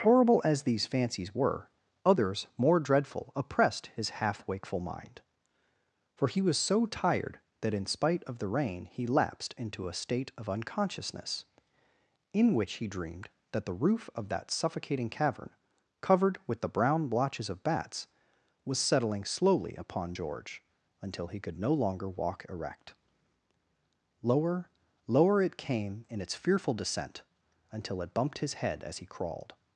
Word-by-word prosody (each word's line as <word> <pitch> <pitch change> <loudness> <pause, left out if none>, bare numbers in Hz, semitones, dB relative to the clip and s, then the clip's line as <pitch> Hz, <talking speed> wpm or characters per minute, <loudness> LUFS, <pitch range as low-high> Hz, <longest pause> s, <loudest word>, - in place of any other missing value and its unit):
Horrible 235 +1 +8
as 150 -3 +3
these 115 -6 +2
fancies 120 -7 -1
were, - - 0 0.3
others 105 - +4
more 160 +8 +6
dreadful 140 -2 +1
oppressed - - +2
his 110 -1 -3
half 105 -2 -1
wakeful 95 -1 -4
mind; 90 -2 -10 0.9
for - - +2
he 195 - 0
was 175 -6 +4
so 220 +4 +4
tired - - 0 0.2
that 110 -1 0
in 100 -1 -3
spite 160 - +1
of 125 -2 -10
the 105 - -3
rain 105 -6 -2
he 125 - -6
lapsed 135 +6 +1
into 110 -5 -6
a 85 - -8
state 125 +7 -3
of 110 -3 -8
unconsciousness, 125 - -3 0.9
in 220 +1 +6
which - - 0
he 115 - -3
dreamed 90 -3 -8 0.2
that - - -3
the - - -4
roof 210 - +2
of 110 -4 -7
that - - -4
suffocating 155 -6 -1
cavern, 145 +4 -1 0.5
covered 190 0 +5
with 115 - -3
the - - -2
brown 155 +1 +3
blotches 120 -1 0
of 95 -1 -8
bats, - - -2 0.6
was 135 -1 0
settling 110 -8 +3
slowly 185 - +2
upon 85 0 -6
George, - - -8 0.4
until 95 -3 -7
he 100 +3 -9
could 85 -2 -9
no 130 +11 +2
longer 95 -10 0
walk 95 - -4
erect. - - -10 1.3
Lower, 165 +9 +2 0.4
lower 195 +5 +6
it 180 - 0
came 110 -3 -4
in 110 -4 -7
its 90 - -4
fearful 175 -7 +1
descent, 95 -3 -4 0.5
until 100 -4 -5
it 85 - -11
bumped - - 0
his - - -4
head - - -2
as - - -8
he - - -15
crawled. - - -8
120 Hz, 155 wpm, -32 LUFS, 100-160 Hz, 1.3 s, Horrible